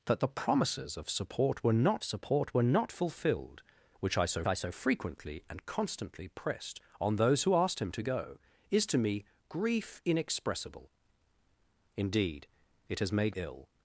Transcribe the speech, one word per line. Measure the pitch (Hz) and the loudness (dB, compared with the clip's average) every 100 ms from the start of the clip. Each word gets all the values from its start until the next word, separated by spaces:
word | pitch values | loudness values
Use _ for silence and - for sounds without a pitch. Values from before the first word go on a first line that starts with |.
That | - - | 2 2
the | 143 | 2
promises | - - 262 165 - - - | 0 2 2 2 -2 -8 -8
of | - | -6
support | - 98 - 135 - | -6 -4 0 0 2
were | 117 | 2
not | 113 147 220 | 4 4 2
support | - - - 143 143 | -4 -8 -2 0 2
were | 127 | 2
not | 120 170 247 | 4 4 0
fulfilled | - 175 - 165 90 67 67 _ _ _ _ | -4 -4 0 0 0 -4 -16 _ _ _ _
which | 95 - | 0 2
I | 87 | 2
so | - 85 | 2 0
I | |
so | 92 90 | 0 -4
frequently | - 262 254 90 73 - 76 _ | -2 0 0 -2 -8 -10 -12 _
and | 90 - | -14 -6
constantly | - 214 - 95 - 92 | -4 -4 -4 -10 -10 -14
pressed | - 160 - - - _ - | -6 -6 -6 -10 -14 _ -4
on | 101 104 | 0 4
those | 117 139 | 4 4
who | 190 | 4
asked | 175 185 - | 4 2 0
him | 95 | -4
to | - | -4
go | 117 127 67 67 _ _ _ | -4 -4 -6 -14 _ _ _
is | 214 208 | 0 2
to | 131 | 2
me | 107 101 - _ _ | 2 0 -6 _ _
GRIEF | 160 220 233 - - 175 | -4 0 -2 -4 -6 0
INEXPRESSIBLE! | 165 156 - - - - - 64 _ _ _ _ _ _ _ _ _ _ | 0 0 -4 -2 -4 -8 -14 -20 _ _ _ _ _ _ _ _ _ _
Indeed, | - 101 107 92 73 - _ _ _ _ | -2 0 2 0 -2 -14 _ _ _ _
it | - | -2
has | 98 | 0
made | 104 107 | 2 2
ill | 92 82 67 - _ | 0 -6 -8 -18 _